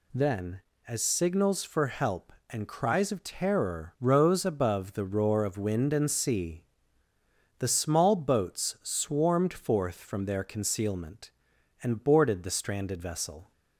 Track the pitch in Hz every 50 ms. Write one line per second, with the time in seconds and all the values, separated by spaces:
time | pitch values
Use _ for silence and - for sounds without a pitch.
0 | _ _ - 127 143 147 127 92 90 90 90 95 _ _ _ _ _ - 117 113
1 | - - - - 175 180 175 196 202 196 196 175 - - - 160 147 127 - -
2 | 143 117 92 85 _ - - _ _ _ - 113 104 - - - - 117 135 185
3 | 202 196 214 175 _ - - - 180 190 208 185 117 92 87 82 80 82 _ _
4 | 123 127 135 143 151 170 185 180 - 190 156 143 139 113 104 98 92 101 - -
5 | 101 95 98 107 107 107 107 107 107 101 87 101 101 107 107 113 131 143 151 147
6 | 147 147 - - - 139 117 98 87 82 80 80 _ _ _ _ _ _ _ _
7 | _ _ _ _ _ _ _ _ _ _ _ _ 131 123 - - - 151 151 160
8 | 175 196 220 180 139 135 131 110 92 85 - - - - - _ _ - - -
9 | - - 147 143 156 170 175 170 180 180 - - - - 120 101 92 90 87 -
10 | - - - 101 98 98 98 95 95 - - 107 101 - - - 110 104 98 90
11 | 82 78 92 - - - _ _ _ _ _ _ _ _ _ _ - 123 117 104
12 | - 143 147 160 151 123 104 87 90 90 - - - - 101 101 98 92 95 85
13 | 87 87 85 - - - 76 78 87 _ _ _ _ _ _